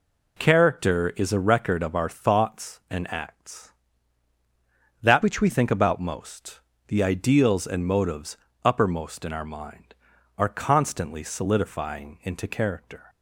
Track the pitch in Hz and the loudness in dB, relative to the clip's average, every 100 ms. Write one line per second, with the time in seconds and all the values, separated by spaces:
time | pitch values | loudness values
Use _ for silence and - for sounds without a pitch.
0 | _ _ _ _ - 160 170 - 98 87 | _ _ _ _ 2 6 4 2 0 0
1 | 87 - 95 101 95 117 - 87 82 85 | 0 -2 -2 0 2 0 0 -2 -2 -2
2 | 87 - - 104 110 - - - _ 90 | -4 0 2 4 2 -4 -18 -18 _ -8
3 | 87 82 76 _ - - - _ _ _ | -6 -8 -10 _ -20 -20 -20 _ _ _
4 | _ _ _ _ _ _ _ _ _ _ | _ _ _ _ _ _ _ _ _ _
5 | 113 131 214 - 202 - - 98 101 - | 4 4 4 2 0 2 0 2 2 2
6 | 87 71 - - - - _ _ _ 104 | -4 -6 -12 -20 -20 -20 _ _ _ 0
7 | 95 95 123 143 127 95 - 92 90 98 | 0 0 2 4 4 2 -2 -4 0 0
8 | 90 76 76 - _ _ 123 - 101 85 | 0 -6 -12 -18 _ _ -2 2 0 0
9 | 78 - 82 80 78 76 76 - _ - | -8 -10 -8 -8 -10 -12 -14 -16 _ -20
10 | _ _ _ - 101 - - 147 139 - | _ _ _ -2 -2 -2 2 2 2 -4
11 | 78 80 78 - 95 107 95 - 76 73 | -8 -8 -10 -6 0 0 0 -6 -8 -10
12 | 71 76 95 87 101 - 110 85 _ - | -14 -12 -10 -8 -8 -4 -4 -6 _ -20
13 | - _ | -20 _